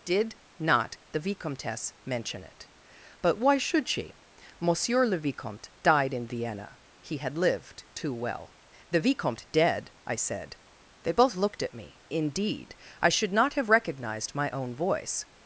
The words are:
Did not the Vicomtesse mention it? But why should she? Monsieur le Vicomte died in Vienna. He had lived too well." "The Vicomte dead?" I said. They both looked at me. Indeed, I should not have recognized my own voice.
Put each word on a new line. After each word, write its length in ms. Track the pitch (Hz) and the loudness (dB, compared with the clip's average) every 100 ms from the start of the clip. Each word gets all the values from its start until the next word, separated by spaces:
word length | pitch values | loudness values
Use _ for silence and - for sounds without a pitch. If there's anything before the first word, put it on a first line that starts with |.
Did 300 | - 185 226 - - - | 0 0 0 -6 -20 -4
not 380 | 160 127 - - - | 2 2 2 -10 -6
the 80 | 156 | -4
Vicomtesse 720 | 165 202 160 135 127 113 - - | -4 -4 -6 -6 -6 -6 -10 -10
mention 380 | - 123 110 98 | -6 -6 -6 -10
it? 260 | 92 - - - - - - - | -14 -20 -20 -20 -20 -20 -20 -2
But 160 | 175 202 | 0 4
why 200 | 254 277 | 4 4
should 300 | - 320 - | 2 0 0
she? 260 | - 82 - - - - - | -4 -6 -14 -20 -20 -20 -2
Monsieur 460 | 170 165 - 247 | 0 2 2 2
le 120 | 247 180 | 2 2
Vicomte 520 | 151 - 120 101 - - | -2 -4 -10 -10 -16 2
died 300 | 175 151 135 | 4 6 4
in 140 | 127 117 | -2 -6
Vienna. 500 | 120 117 104 104 - - - | -4 -6 -6 -12 -18 -20 -20
He 160 | - 143 | -10 -6
had 200 | 139 147 | -4 2
lived 480 | 180 101 - - - | 2 2 -6 -20 -16
too 180 | - 151 | -8 -6
well." 400 | 120 117 95 - - - - - | -4 -4 -6 -10 -20 -20 -20 0
"The 80 | 170 | 2
Vicomte 480 | 196 269 147 113 - | 2 2 -2 -4 0
dead?" 400 | 156 160 98 - - | 4 4 2 -6 -14
I 100 | - | -6
said. 420 | 117 - 101 78 - - - - - | -4 -4 -4 -6 -16 -20 -20 -20 -6
They 100 | - | 0
both 240 | 170 254 180 | 4 4 4
looked 260 | 208 - | -2 0
at 100 | 127 | -6
me. 280 | 120 90 - - | -6 -16 -20 -6
Indeed, 680 | 160 151 156 208 107 - - - - | -2 -2 0 -2 -4 -10 -18 -20 0
I 60 | 170 | 2
should 240 | - 202 | 2 0
not 220 | 202 269 | 2 2
have 180 | 294 220 | 0 4
recognized 640 | 226 185 135 120 110 - | 2 2 -6 -6 -6 -6
my 160 | 143 143 | -2 -2
own 260 | 135 127 | -2 -6
voice. 520 | 123 180 120 - - - - | -2 0 0 -2 -8 -10 -20